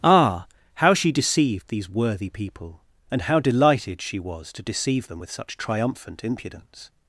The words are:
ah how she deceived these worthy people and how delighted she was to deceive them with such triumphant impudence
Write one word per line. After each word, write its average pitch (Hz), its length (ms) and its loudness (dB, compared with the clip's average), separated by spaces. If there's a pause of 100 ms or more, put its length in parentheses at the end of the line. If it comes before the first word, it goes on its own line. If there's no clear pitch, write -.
ah 147 420 6 (300)
how 175 180 6
she 180 180 2
deceived 131 560 0
these 104 220 -6
worthy 104 400 -4
people 87 520 -12 (300)
and 135 120 -2
how 156 160 2
delighted 131 600 2
she - 160 -8
was 85 360 -10
to - 100 -16
deceive 131 460 -4
them 85 160 -12
with 87 120 -14
such - 260 -12
triumphant 110 680 -4
impudence - 680 -10 (180)